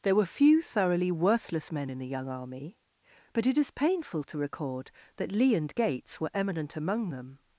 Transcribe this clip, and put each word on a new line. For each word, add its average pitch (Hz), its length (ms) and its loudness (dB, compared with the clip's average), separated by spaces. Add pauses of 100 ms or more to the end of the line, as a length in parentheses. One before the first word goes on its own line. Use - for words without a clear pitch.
There 196 120 2
were 208 100 4
few 302 380 6
thoroughly 180 480 2
worthless 175 600 0
men 143 200 -4
in 131 80 -8
the 131 100 -6
young 131 220 -4
army, 127 500 -10 (540)
but 220 120 0
it 254 120 2
is 294 120 0
painful 302 540 -2
to - 140 -8
record 139 540 -4 (260)
that - 140 -4
Lee 240 220 4
and 151 200 0
Gates 160 480 -2
were 160 120 -2
eminent 175 440 -2
among 190 320 -2
them. 131 300 -10 (180)